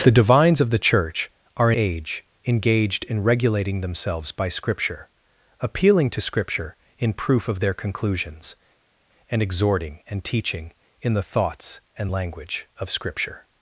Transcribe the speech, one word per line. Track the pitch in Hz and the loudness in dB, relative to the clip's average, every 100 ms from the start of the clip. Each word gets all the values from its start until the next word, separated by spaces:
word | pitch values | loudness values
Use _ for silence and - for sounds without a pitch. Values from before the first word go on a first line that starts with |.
The | 131 117 | 8 6
divines | 107 135 165 165 | 6 6 6 4
of | 120 | 2
the | 110 | 2
Church | - 107 80 - - _ _ | 2 2 0 -6 -10 _ _
are | - 117 | 0 2
age | 117 104 82 78 - _ _ - | 4 0 -2 -6 -12 _ _ -2
engaged | 117 113 113 107 - - | 2 2 2 2 -2 -4
in | 110 | 0
regulating | 101 123 120 107 98 98 | 2 2 2 0 -2 -2
themselves | 90 87 101 82 80 | -2 -2 -2 -4 -6
by | - 92 | -4 -4
Scripture, | - - 101 - 82 - _ _ _ _ _ | -2 -4 -4 -4 -8 -16 _ _ _ _ _
appealing | 123 - 196 196 135 | -6 2 4 4 2
to | - | -2
Scripture | - - 98 - 80 - _ _ | -2 -4 -4 -6 -8 -14 _ _
in | 117 | -4
proof | - - 127 - | -2 0 0 0
of | 95 | -2
their | 98 | -2
conclusions, | 92 104 - 107 92 87 78 - - _ _ _ _ _ _ _ | -2 -6 -4 -2 -2 -6 -6 -8 -8 _ _ _ _ _ _ _
and | 113 | -2
exhorting | 104 90 101 95 80 73 - | -2 0 2 2 -2 -12 -8
and | 101 | -6
teaching | - 120 - 87 80 _ _ _ | -2 -2 -4 -8 -12 _ _ _
in | 120 | -2
the | 107 | -2
thoughts | - 120 90 - - - _ - | 0 0 -2 -2 -6 -8 _ -8
and | 98 | -4
language | 95 90 - - - - - | -2 -4 -8 -10 -10 -10 -10
of | 92 | -4
Scripture. | - 87 - - - _ _ | -4 -4 -6 -8 -10 _ _